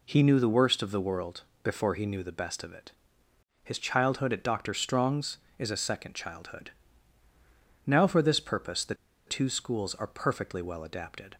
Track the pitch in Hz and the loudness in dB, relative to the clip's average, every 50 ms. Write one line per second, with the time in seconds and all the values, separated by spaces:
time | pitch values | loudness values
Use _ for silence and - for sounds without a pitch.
0 | _ - - 147 143 143 139 135 120 113 107 123 131 123 - - 113 98 104 101 | _ 4 6 6 8 8 8 6 6 4 6 4 4 4 4 0 -2 -4 -2 -2
1 | 92 98 95 90 87 87 92 - _ _ _ _ _ 110 - - 113 104 90 101 | -2 -2 -2 -4 -4 -8 -10 -14 _ _ _ _ _ -4 -2 0 0 0 0 0
2 | 107 104 98 95 90 90 82 87 87 85 - - - 85 87 - _ - _ _ | -4 -4 -4 -6 -8 -8 -6 -8 -8 -6 -8 -10 -12 -14 -14 -18 _ -20 _ _
3 | _ _ _ _ _ _ _ _ _ _ _ _ _ - - - - - - 131 | _ _ _ _ _ _ _ _ _ _ _ _ _ -10 -8 -8 -6 0 2 2
4 | 127 135 131 - 139 127 113 95 - 120 113 104 - - 98 - - - 135 127 | 2 2 2 0 -2 -2 -2 -2 -2 -2 -4 -2 -4 -6 -4 -4 -4 0 0 2
5 | 127 131 143 147 139 - - - _ _ _ - 131 107 107 - - - 107 - | 2 2 0 -2 -4 -6 -10 -12 _ _ _ -8 -6 -6 -4 -4 -4 -4 -6 -6
6 | - - - - - - 82 85 85 - - - - - - _ _ _ _ _ | -8 -14 -12 -10 -10 -10 -12 -12 -14 -14 -16 -14 -16 -18 -20 _ _ _ _ _
7 | _ _ _ _ _ _ _ _ _ _ _ _ _ _ _ _ _ 139 139 151 | _ _ _ _ _ _ _ _ _ _ _ _ _ _ _ _ _ 4 6 6
8 | 190 185 - 170 147 156 143 - - - 110 98 - - 87 - - - 107 _ | 6 6 4 4 4 4 2 2 -2 -4 -6 -6 -6 -6 -6 -6 -4 -6 -8 _
9 | _ _ _ _ _ _ - - 139 131 - - - - 120 110 101 92 - - | _ _ _ _ _ _ -4 -2 -2 -2 -2 -6 -4 -4 -4 -2 -2 -4 -4 -6
10 | 110 - _ - - 139 123 - 101 - - 92 87 90 85 82 80 80 - 92 | -8 -8 _ -2 0 0 0 0 -6 -6 -6 -6 -6 -6 -8 -8 -10 -8 -8 -8
11 | 82 82 - - 101 98 98 | -8 -8 -12 -16 -16 -16 -18